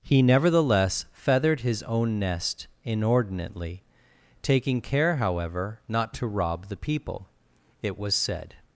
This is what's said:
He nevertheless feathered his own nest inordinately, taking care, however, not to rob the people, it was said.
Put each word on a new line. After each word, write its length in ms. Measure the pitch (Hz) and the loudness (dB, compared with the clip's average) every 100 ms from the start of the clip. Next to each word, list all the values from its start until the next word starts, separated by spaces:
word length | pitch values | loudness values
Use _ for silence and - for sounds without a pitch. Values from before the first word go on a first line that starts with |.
He 180 | - 139 | 4 4
nevertheless 840 | 127 131 170 165 147 101 95 - - | 6 6 6 4 4 4 4 0 -10
feathered 480 | _ - 131 156 147 | _ 0 2 2 0
his 220 | 120 110 | 0 -2
own 360 | - 117 117 107 | -2 -2 0 0
nest 480 | 95 85 - - - _ | -2 -2 -4 -8 -16 _
inordinately, 1000 | - 110 107 123 104 95 90 - 85 90 _ _ _ _ _ _ | -4 -2 2 2 0 -4 -6 -6 -8 -8 _ _ _ _ _ _
taking 400 | - 135 135 127 | 0 0 2 -4
care, 360 | - 139 165 151 | -2 0 0 0
however, 640 | 104 87 82 87 98 110 - | 0 -2 -4 -4 -6 -8 -4
not 260 | 113 113 | -4 -4
to 120 | - 120 | -4 -4
rob 400 | 101 85 85 95 | -2 -2 -2 -6
the 100 | 101 | -8
people, 500 | - 151 - 90 95 _ _ _ _ _ | -4 -4 -4 -10 -14 _ _ _ _ _
it 160 | 104 95 | -8 -6
was 180 | 104 | -4
said. 400 | - - 82 80 - _ | -4 -4 -6 -10 -18 _